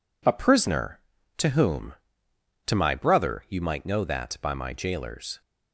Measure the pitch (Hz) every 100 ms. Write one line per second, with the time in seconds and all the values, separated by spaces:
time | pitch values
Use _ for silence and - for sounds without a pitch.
0 | _ _ 127 - - 269 - 73 52 -
1 | _ _ _ - 156 135 117 69 52 -
2 | _ _ _ _ _ _ - 104 78 67
3 | 147 180 78 53 - 92 85 73 90 104
4 | 87 67 60 - 76 67 65 - 92 87
5 | 62 58 - - _ _ _